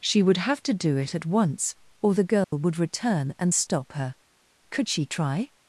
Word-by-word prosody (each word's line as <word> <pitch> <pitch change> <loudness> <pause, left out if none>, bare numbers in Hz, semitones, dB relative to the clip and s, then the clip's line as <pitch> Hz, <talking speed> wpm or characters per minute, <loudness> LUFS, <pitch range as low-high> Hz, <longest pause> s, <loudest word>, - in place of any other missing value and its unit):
She 210 -4 +5
would 190 0 +5
have 275 +9 0
to 270 - +1
do 165 -7 +1
it 135 +4 -3
at 170 -1 -5
once, 185 -6 +1 0.3
or 205 -2 +4
the 205 - +4
girl 190 -5 +1
would 170 +2 -1
return 170 - -1
and 180 -1 +1
stop 160 -6 +1
her. 135 -2 -6 0.5
Could 275 -6 -2
she 155 -4 0
try? 165 - -3
175 Hz, 200 wpm, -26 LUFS, 150-205 Hz, 0.5 s, She